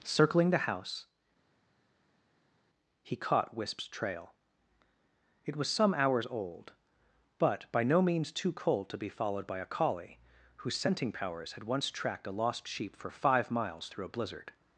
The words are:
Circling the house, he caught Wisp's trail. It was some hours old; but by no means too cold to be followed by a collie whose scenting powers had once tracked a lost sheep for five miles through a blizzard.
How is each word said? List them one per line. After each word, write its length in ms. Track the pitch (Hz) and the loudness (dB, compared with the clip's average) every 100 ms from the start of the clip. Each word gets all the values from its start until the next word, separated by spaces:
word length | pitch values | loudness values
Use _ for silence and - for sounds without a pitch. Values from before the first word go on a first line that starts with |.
Circling 460 | - - 156 170 175 | 0 4 6 6 4
the 200 | 175 - | 2 0
house, 360 | 92 92 - - _ _ _ _ _ _ _ _ _ _ _ _ _ _ _ _ _ _ _ | -4 -6 -12 -14 _ _ _ _ _ _ _ _ _ _ _ _ _ _ _ _ _ _ _
he 120 | - | -8
caught 380 | 123 - 131 - | -6 2 2 2
Wisp's 340 | 113 104 - - | -6 -6 -8 -12
trail. 460 | - 104 85 87 _ _ _ _ _ _ _ _ _ _ _ | -6 -4 -4 -10 _ _ _ _ _ _ _ _ _ _ _
It 120 | - 151 | -8 -4
was 120 | 143 | -2
some 240 | - 214 | 4 4
hours 320 | 151 139 123 113 | 4 4 2 0
old; 460 | 123 92 82 - - _ _ _ _ _ _ | -4 -6 -8 -18 -20 _ _ _ _ _ _
but 260 | 151 101 - | 2 2 0
by 100 | 120 | 2
no 180 | 120 170 | 4 6
means 300 | 180 170 156 | 6 2 0
too 220 | - 185 | -2 -2
cold 340 | 165 - 117 98 | 0 2 2 0
to 80 | 104 | -6
be 120 | 104 | -8
followed 360 | - 110 101 | -4 -2 -2
by 140 | 95 95 | -6 -8
a 60 | |
collie 540 | 90 - 156 90 87 - _ - - - | -8 0 0 0 -10 -20 _ -20 -20 -10
whose 200 | 120 - | -6 -2
scenting 340 | 185 185 123 | 0 0 -2
powers 420 | - 95 82 82 | -4 -6 -6 -10
had 120 | - | -10
once 260 | 107 135 - | -4 -2 -4
tracked 340 | - 120 95 | -4 -4 -4
a 60 | 104 | -8
lost 380 | 98 117 - - | -2 -2 -2 -10
sheep 260 | - 104 | -8 -8
for 160 | - - | -8 -12
five 400 | - 143 127 117 | 0 4 4 4
miles 380 | 117 104 82 - | 0 -2 -6 -12
through 180 | - 90 | -10 -6
a 40 | |
blizzard. 420 | 117 101 92 - _ _ | -4 -6 -8 -14 _ _